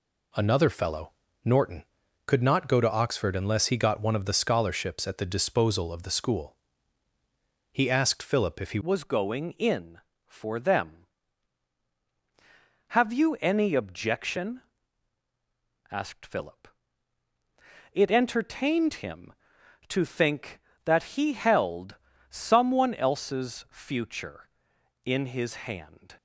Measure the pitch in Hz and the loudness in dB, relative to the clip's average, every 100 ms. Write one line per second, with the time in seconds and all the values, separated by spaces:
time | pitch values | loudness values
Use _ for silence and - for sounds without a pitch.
0 | _ _ _ - 104 131 151 - 87 78 | _ _ _ 0 2 4 4 2 -4 -4
1 | 78 _ _ _ 117 131 110 85 - _ | -10 _ _ _ 2 4 2 -6 -16 _
2 | _ _ - 131 127 170 135 127 113 107 | _ _ 0 2 4 2 4 2 4 2
3 | 117 - 101 92 98 107 - 120 110 107 | -2 0 -2 -2 0 0 0 2 2 2
4 | 107 110 98 - - 117 104 - 92 - | 0 0 0 -2 2 2 0 -2 -6 -6
5 | - - 92 101 - - 113 101 85 85 | -8 -4 -4 -2 0 2 2 0 -4 -8
6 | 90 - - 98 73 _ _ _ _ _ | -4 -4 0 -2 -4 _ _ _ _ _
7 | _ _ _ _ _ _ _ - 131 131 | _ _ _ _ _ _ _ -2 0 2
8 | 127 - - 139 90 - 95 107 160 196 | 0 -2 0 2 2 -2 -6 -4 -2 -4
9 | - 113 98 123 170 - 226 135 85 85 | 0 -2 0 -4 -8 -2 -2 -2 -6 -20
10 | _ _ _ - 107 113 131 175 80 85 | _ _ _ -10 -6 -2 2 2 0 -12
11 | _ _ _ _ _ _ _ _ _ _ | _ _ _ _ _ _ _ _ _ _
12 | _ _ _ _ _ _ _ _ _ 226 | _ _ _ _ _ _ _ _ _ 0
13 | 220 240 320 285 165 208 208 139 101 87 | 2 2 0 2 0 2 2 0 -2 -6
14 | 110 117 - 175 190 254 _ _ _ _ | -2 -2 -4 -6 -6 -10 _ _ _ _
15 | _ _ _ _ _ _ _ _ _ 101 | _ _ _ _ _ _ _ _ _ -8
16 | 98 - - 92 - _ - _ _ _ | -8 -12 -10 -8 -8 _ -20 _ _ _
17 | _ _ _ _ _ _ - - _ - | _ _ _ _ _ _ -20 -20 _ 2
18 | 196 226 247 233 - - 277 330 320 - | 4 4 2 -2 -4 -4 0 2 0 -2
19 | 95 80 - - _ _ - _ _ 98 | -10 -10 -16 -20 _ _ -20 _ _ -2
20 | 82 - 156 147 - - _ _ - 160 | -2 2 2 2 -10 -20 _ _ 2 2
21 | - - 302 226 226 196 95 87 92 - | 2 -4 -2 0 2 4 2 -6 -12 -18
22 | _ _ _ - - 226 247 254 254 - | _ _ _ -12 4 4 6 2 0 0
23 | 131 139 - 131 127 - - - - 127 | 0 0 -4 -6 -6 -10 -18 -20 -6 -6
24 | 110 - 80 73 - _ _ _ _ _ | -4 -8 -12 -16 -20 _ _ _ _ _
25 | - 131 131 127 120 - - 95 78 85 | -4 -2 -2 -4 -6 -6 -10 -10 -12 -20
26 | - - | -20 -20